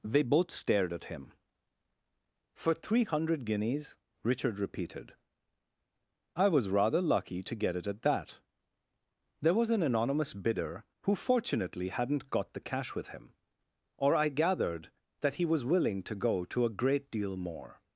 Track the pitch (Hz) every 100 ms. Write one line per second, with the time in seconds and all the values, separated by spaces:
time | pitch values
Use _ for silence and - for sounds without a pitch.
0 | 110 135 127 147 180 - - 104 92 85
1 | - 76 65 _ _ _ _ _ _ _
2 | _ _ _ _ _ - 160 160 - 233
3 | 226 151 160 160 110 107 110 143 147 -
4 | _ _ 113 131 127 98 98 - 87 -
5 | 58 - _ _ _ _ _ _ _ _
6 | _ _ _ - 196 160 101 98 107 156
7 | 180 107 - 90 95 110 101 90 98 101
8 | 151 120 80 - _ _ _ _ _ _
9 | _ _ _ _ 156 196 226 226 151 117
10 | 120 147 151 101 104 98 80 85 - _
11 | - 202 - 247 - 123 90 92 92 -
12 | 123 143 - 110 95 - - 131 131 95
13 | - - - _ _ _ _ _ _ _
14 | 139 156 151 139 165 165 92 85 - _
15 | _ _ 143 - 170 156 120 180 131 98
16 | - 101 117 95 90 123 120 101 127 139
17 | - 110 101 95 90 80 60 - _